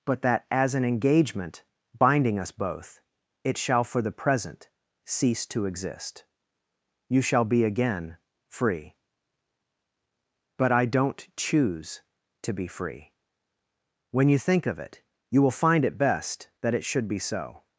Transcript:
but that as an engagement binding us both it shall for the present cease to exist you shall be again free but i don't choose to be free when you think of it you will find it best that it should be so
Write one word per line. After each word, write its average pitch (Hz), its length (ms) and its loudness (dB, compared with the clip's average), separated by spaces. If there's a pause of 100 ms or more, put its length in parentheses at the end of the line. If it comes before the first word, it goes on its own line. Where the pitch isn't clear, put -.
but 127 160 0
that 120 280 2
as 131 260 2
an 131 80 0
engagement 120 800 0 (340)
binding 127 420 4
us 92 120 -8
both 87 500 -8 (420)
it 131 140 -2
shall 123 260 0
for 120 180 -2
the 107 100 -2
present 117 580 -4 (360)
cease - 420 -2
to 107 180 -2
exist 90 600 -8 (840)
you 131 140 2
shall 120 240 2
be 117 180 2
again 101 540 -2 (300)
free 82 480 -4 (1600)
but 131 140 2
i 123 140 4
don't 131 500 0
choose 98 680 -2 (400)
to 110 120 -4
be 92 140 -6
free 73 440 -10 (1000)
when 135 180 2
you 143 100 4
think 185 280 0
of 90 140 -4
it - 220 -16 (280)
you 135 120 4
will 135 100 4
find 165 320 2
it 101 140 -2
best 110 520 -2 (100)
that 117 140 0
it 95 100 -2
should 117 240 -4
be 101 100 -4
so 78 440 -8 (160)